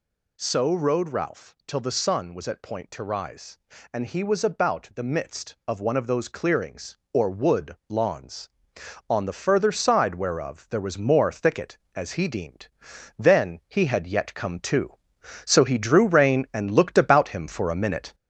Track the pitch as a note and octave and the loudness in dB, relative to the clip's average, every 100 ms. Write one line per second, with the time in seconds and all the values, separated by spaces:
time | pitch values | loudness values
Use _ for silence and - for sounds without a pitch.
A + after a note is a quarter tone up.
0 | _ _ _ _ - C#3 C3+ F3+ D3 D#3+ | _ _ _ _ -4 0 0 0 0 0
1 | E3+ A#2+ D#2+ - - _ - C#3+ B2 - | -2 -4 -6 -10 -20 _ -8 -6 -4 -2
2 | - E3 F2 F2 A#2 - - G2+ D#2 - | -2 -2 -4 -10 -10 -10 -10 -12 -12 -12
3 | G2+ G2+ D#2+ - - - _ - - B2 | -6 -6 -6 -14 -20 -20 _ -20 -10 -8
4 | A#2+ F3 G3+ G3+ G#3+ - F3 E2 - - | -6 -4 -2 0 -2 0 -2 -2 -8 -8
5 | A#2+ D#3 - - - - - G#2 G#2 B2+ | -2 -2 -4 -12 -16 -12 -8 -4 -2 -2
6 | A#2 B2 A2+ - E3+ D3+ D#2+ A1+ - - | -2 -4 -4 -4 0 0 -2 -12 -20 -20
7 | _ C3+ G#2 F#2+ D3 A#2 D2+ E2 _ G#2+ | _ 0 0 0 0 0 -2 -18 _ -2
8 | A2 D2 C2 - - _ _ - - - | -2 -4 -14 -18 -20 _ _ -20 -20 -20
9 | _ A2 F#2+ - - G3 G#3+ - - A3+ | _ 0 0 -2 2 4 2 0 2 2
10 | - F2 F#2+ E2 C#2+ D2+ _ A2 G2 F#2 | 2 -2 -4 -4 -8 -12 _ -6 -4 -4
11 | G#2+ D3+ G2 - D#3+ - - - _ F#2+ | 2 4 4 2 -2 -2 -12 -16 _ -10
12 | F2 - F#3 A2 D2+ B1+ - _ - - | -8 -4 -4 -4 -10 -16 -20 _ -20 -20
13 | - - B2+ F#3 F#2+ E2 _ G3+ D#3+ A2+ | -20 2 6 6 4 -8 _ 0 2 0
14 | E2 G2+ - - G2+ F2 - C#3 - - | 0 -2 -2 -8 -6 -6 -2 -2 -2 -12
15 | _ _ - - - - B2 A#2+ A2+ D#3+ | _ _ -20 -18 2 4 4 0 4 4
16 | A3+ E3 C3+ C3 - A2 G2+ A2+ F3+ - | 6 6 6 2 -2 -4 2 4 6 4
17 | C#3+ C#3+ - G2 D2+ - F2+ F2 G#2 D#2+ | 6 4 4 -6 -8 -4 -2 0 -2 -4
18 | - _ | -8 _